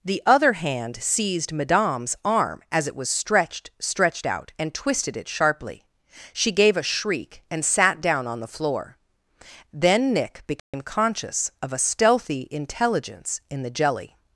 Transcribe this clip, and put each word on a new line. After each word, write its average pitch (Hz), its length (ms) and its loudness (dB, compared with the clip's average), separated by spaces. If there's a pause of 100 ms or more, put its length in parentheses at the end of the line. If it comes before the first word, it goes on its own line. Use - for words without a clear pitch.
The 190 220 -4
other 269 280 6
hand 127 480 -4
seized 185 520 -2
Madame's 151 600 0 (100)
arm 196 460 0
as 156 160 0
it - 80 -8
was 131 140 -6
stretched - 680 0
stretched - 480 0
out, 95 320 -4
and 160 160 -4
twisted - 420 -2
it 113 120 -8
sharply. 151 560 -2 (500)
She - 180 0
gave 202 240 4
a 165 80 -2
shriek, - 680 -4
and 160 120 -4
sat 185 380 2
down 151 240 0
on 117 140 -4
the 113 140 -10
floor. 143 440 -4 (760)
Then 190 400 2
Nick 151 360 -2
became - 340 -8
conscious - 680 -2 (100)
of 131 100 -6
a 131 80 -4
stealthy 220 720 2
intelligence 147 920 -2 (100)
in 139 100 -6
the 123 100 -6
jelly. 123 440 0 (200)